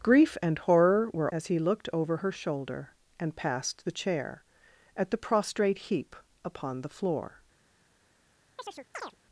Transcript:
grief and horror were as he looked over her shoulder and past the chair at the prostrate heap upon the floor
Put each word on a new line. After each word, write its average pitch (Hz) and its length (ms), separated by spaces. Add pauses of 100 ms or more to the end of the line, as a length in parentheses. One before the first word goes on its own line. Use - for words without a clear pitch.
grief 277 380
and 160 160
horror 190 560
were 156 180
as 165 160
he 175 100
looked 175 340
over 160 260
her 190 120
shoulder 139 600 (280)
and 160 160
past - 540
the 165 60
chair - 520 (500)
at 190 160
the 233 60
prostrate 202 640
heap - 360 (300)
upon 131 380
the 143 80
floor - 520 (1900)